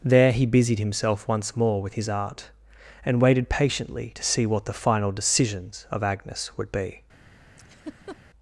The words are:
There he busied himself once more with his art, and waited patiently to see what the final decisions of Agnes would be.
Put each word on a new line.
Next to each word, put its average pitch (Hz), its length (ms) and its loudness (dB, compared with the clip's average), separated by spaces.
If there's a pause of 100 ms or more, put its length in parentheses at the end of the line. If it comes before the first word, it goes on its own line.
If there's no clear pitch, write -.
There 127 280 6
he 123 140 2
busied 117 340 4
himself 104 480 -2
once 107 280 -2
more 110 260 2
with 98 140 -8
his 107 140 -6
art, 101 440 -8 (540)
and 123 160 2
waited 127 280 4
patiently - 640 -2
to - 80 -12
see - 220 0
what 107 200 -2
the 101 80 -8
final 104 380 0
decisions 101 800 -2
of 104 120 -4
Agnes 98 540 -6
would 101 140 -8
be. 95 320 -6 (1400)